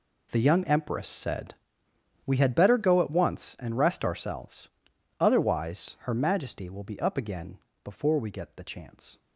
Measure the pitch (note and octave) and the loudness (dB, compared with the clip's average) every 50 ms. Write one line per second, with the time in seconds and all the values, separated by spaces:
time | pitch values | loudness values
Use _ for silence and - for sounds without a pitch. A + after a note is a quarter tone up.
0 | _ _ _ _ _ _ - A#2 A2+ C#3 E3 F#3 F3+ - D3 D3+ D#3 - - - | _ _ _ _ _ _ 0 4 6 6 4 4 4 2 2 0 2 -2 -6 -4
1 | G#2 - - - - - D2+ - F2 - - _ _ _ _ _ _ _ _ _ | -4 -6 -6 -4 -4 -4 -4 -4 -6 -12 -16 _ _ _ _ _ _ _ _ _
2 | _ _ _ _ _ - C3+ B2+ C#3 B2+ A#2+ - F3+ G#3+ B3 A#3 G3+ F#3+ F3+ F3+ | _ _ _ _ _ -2 2 4 4 4 6 6 6 6 6 4 4 4 4 4
3 | E3 - D3+ E3 F3 A2+ E2+ - - - - - A#2 A#2 A2+ B2 C#3+ E3+ - - | 2 2 2 2 2 2 0 -2 -6 -10 -10 -6 -6 -4 0 2 2 2 2 0
4 | - F#2 E2+ - - G#2 E2 C2 - - - - - - _ _ _ _ _ _ | -2 -2 -2 -2 -6 -6 -6 -8 -10 -14 -16 -18 -18 -20 _ _ _ _ _ _
5 | _ _ _ _ E3 G#3 C4 A3+ C3+ G#2+ F2 D2+ D#2+ E2 F#2 - - - - _ | _ _ _ _ 2 4 4 4 2 2 0 0 -2 -4 -6 -6 -8 -10 -12 _
6 | - - A#2 A#2 C3+ D#3+ G3 F#3+ D3 B2 - - F#2+ F2+ F#2+ G2 G2+ G#2+ G#2 - | -4 -4 -2 0 0 0 0 -2 -4 -8 -8 -10 -10 -8 -8 -10 -8 -8 -6 -4
7 | - F#3+ - C#3 A2+ G#2+ F#2+ F2 E2 F2+ F#2 - _ _ _ _ _ G#2 F#2+ - | -4 -2 -2 -2 -4 -4 -6 -6 -6 -8 -12 -16 _ _ _ _ _ -14 -10 -2
8 | - D3+ D#3+ D3 A2+ G#2+ - G2 F2 _ _ - F2 - - - - - - - | 0 0 0 0 -2 -4 -6 -8 -10 _ _ -14 -12 -12 -12 -12 -14 -14 -16 -18
9 | - - - _ _ _ _ | -18 -18 -18 _ _ _ _